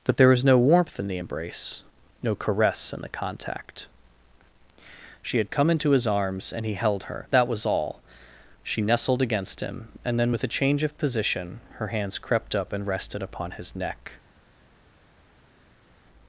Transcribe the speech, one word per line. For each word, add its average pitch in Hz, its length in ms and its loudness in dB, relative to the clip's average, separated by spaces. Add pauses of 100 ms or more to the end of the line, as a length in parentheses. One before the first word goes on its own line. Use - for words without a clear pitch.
But 123 120 0
there 131 120 8
was 127 160 4
no 131 120 8
warmth 156 420 4
in 98 80 -4
the 92 120 -4
embrace, - 640 -6 (420)
no 110 120 0
caress 104 600 0
in - 80 -8
the - 60 -10
contact. - 800 -8 (1300)
She - 160 -2
had 107 120 0
come 151 200 2
into 156 200 2
his 123 160 4
arms, 98 500 0
and 110 80 -4
he 107 100 -2
held 104 300 0
her, - 260 -8
that 123 180 4
was 110 180 -2
all. 85 340 0 (640)
She - 180 -4
nestled 120 420 2
against 110 380 -2
him, 101 260 -8 (180)
and 120 140 0
then, 120 140 4
with 120 140 0
a 123 40 -4
change 139 340 0
of 151 160 -4
position, 110 640 -2 (160)
her 107 120 -4
hands 101 300 -2
crept - 360 -2
up 98 180 -2
and 101 140 -4
rested 98 360 -4
upon 90 300 -8
his - 240 -8
neck. - 360 -8 (2250)